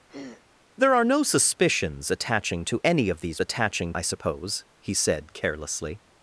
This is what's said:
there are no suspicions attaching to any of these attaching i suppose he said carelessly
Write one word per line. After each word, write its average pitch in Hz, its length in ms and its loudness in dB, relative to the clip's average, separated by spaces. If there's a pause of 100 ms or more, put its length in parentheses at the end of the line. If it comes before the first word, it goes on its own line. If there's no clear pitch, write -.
(760)
there 262 200 6
are 233 80 6
no 269 180 4
suspicions 92 880 0
attaching 95 540 -2
to - 200 -2
any 151 240 4
of 85 120 -2
these 82 200 -6
attaching 98 560 -2
i 87 80 -4
suppose 82 640 -4 (140)
he - 120 -6
said 78 400 -2
carelessly 78 720 -6 (200)